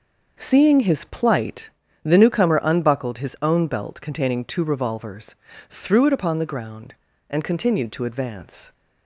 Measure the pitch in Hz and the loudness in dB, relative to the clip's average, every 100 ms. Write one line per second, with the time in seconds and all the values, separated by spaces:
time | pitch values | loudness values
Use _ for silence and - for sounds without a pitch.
0 | _ _ _ _ - 262 302 285 202 151 | _ _ _ _ 2 4 6 4 4 0
1 | - - 233 160 113 - - _ _ _ | -4 -2 2 2 -2 -10 -20 _ _ _
2 | 156 180 226 220 175 156 151 170 151 139 | 2 6 6 6 2 2 2 2 2 2
3 | 123 117 135 - 156 170 165 107 107 - | -2 -6 -8 -4 0 0 0 -4 -8 -12
4 | - 147 131 123 120 - 156 139 120 110 | -12 -4 -2 -2 -4 -4 -2 -2 -2 -4
5 | 110 101 - - _ - - - - 208 | -10 -14 -16 -20 _ -20 -20 -18 0 2
6 | 285 277 175 160 156 135 110 110 113 - | 4 2 -2 -2 -4 -6 -10 -14 -18 -20
7 | _ _ _ 147 156 170 240 202 113 - | _ _ _ -6 -4 -2 0 -2 -4 -4
8 | 120 117 127 104 82 - - _ _ _ | -6 -4 -8 -8 -14 -20 -20 _ _ _